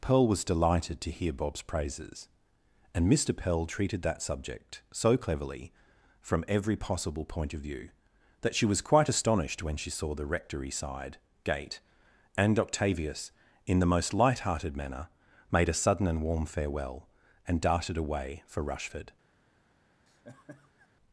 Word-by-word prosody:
Pearl 130 -1 +6
was 100 -6 +2
delighted 85 -2 +2
to - - -5
hear - - -3
Bob's 75 - -4
praises; 70 -3 -6 0.6
and 85 0 +2
Mister 145 +7 +5
Pell 85 -2 -1
treated 100 +2 -2
that - - -2
subject 65 - -7
so 115 +1 +5
cleverly, 75 - -4 0.5
from 85 - -1
every 105 +1 +2
possible 85 -6 -4
point 75 -2 -6
of 80 - -7
view, 75 0 -10 0.5
that - - 0
she - - +5
was 100 -3 +3
quite 150 +6 +6
astonished 110 - +2
when 75 -1 -4
she - - -5
saw 75 -2 -3
the 75 0 -6
Rectory 70 -1 -5
side, 65 -1 -6 0.3
gate, - - -3 0.6
and 105 +3 +5
Octavius, 95 -8 0 0.3
in 90 - +4
the 90 - +5
most 85 +2 +3
light, 120 +4 +5
hearted 80 -5 -3
manner, 70 -2 -8 0.4
made 85 0 +5
a 85 - +2
sudden 95 +4 +3
and 80 -1 -1
warm 80 -1 -1
farewell, 75 -4 -5 0.4
and 85 -2 0
darted 85 +2 +1
away 75 -4 -4
for - - -5
Rushford. 70 -1 -7
85 Hz, 150 wpm, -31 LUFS, 75-100 Hz, 0.6 s, Pearl